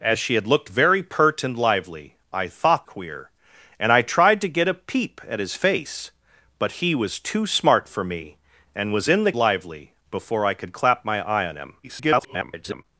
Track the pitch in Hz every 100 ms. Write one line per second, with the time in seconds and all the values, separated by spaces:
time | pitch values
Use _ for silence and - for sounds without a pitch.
0 | 110 110 - 113 101 151 - 98 160 190
1 | 185 - 156 147 131 120 117 98 90 80
2 | 76 _ _ 92 90 - 160 160 - -
3 | 85 71 - _ _ _ - _ 107 120
4 | 120 - 185 214 190 151 175 180 - 262
5 | 208 - - 110 95 - 190 151 73 -
6 | - _ _ _ _ _ 104 - 175 143
7 | 101 - - 214 214 - 156 113 - -
8 | 92 85 78 _ _ _ _ 101 104 104
9 | 101 190 214 120 113 95 85 78 - _
10 | _ 98 - 110 101 95 90 - 127 120
11 | 110 107 90 107 90 73 69 _ 120 -
12 | 151 - - - - 82 - - _